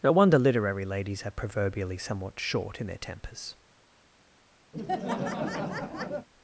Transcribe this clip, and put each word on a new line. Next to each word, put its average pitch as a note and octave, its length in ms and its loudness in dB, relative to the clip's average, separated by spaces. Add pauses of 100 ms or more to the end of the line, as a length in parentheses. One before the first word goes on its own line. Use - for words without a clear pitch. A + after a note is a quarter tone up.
No - 80 6
wonder E3+ 280 8
literary G#2 460 4
ladies G2 400 -4
are G#2 60 -6
proverbially G2 640 -2
somewhat F#2+ 420 -8
short - 420 -4
in G#2+ 60 -6
their F2+ 100 -10
tempers - 580 -12 (3000)